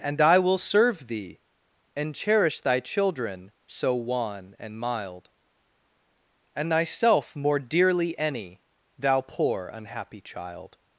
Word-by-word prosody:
"And 145 Hz, +2 st, -4 dB
I 165 Hz, +4 st, +8 dB
will 185 Hz, +1 st, +3 dB
serve 205 Hz, -, +3 dB
thee, 105 Hz, -6 st, -9 dB, 0.5 s
and 150 Hz, +1 st, -4 dB
cherish 210 Hz, -5 st, +2 dB
Thy 125 Hz, 0 st, +1 dB
children 125 Hz, -, -3 dB, 0.2 s
so 130 Hz, -, 0 dB
wan 115 Hz, -6 st, -5 dB
and 110 Hz, 0 st, -12 dB
mild. 105 Hz, -7 st, -6 dB, 1.3 s
And 155 Hz, +3 st, -3 dB
thyself 165 Hz, +7 st, +3 dB
more 145 Hz, 0 st, +1 dB
dearly 170 Hz, +4 st, +2 dB
any, 115 Hz, -12 st, -5 dB, 0.3 s
Thou 135 Hz, -1 st, +2 dB
poor, 110 Hz, -8 st, -3 dB
unhappy 110 Hz, -2 st, -11 dB
child. 90 Hz, 0 st, -12 dB
135 Hz, 120 wpm, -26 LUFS, 110-170 Hz, 1.3 s, I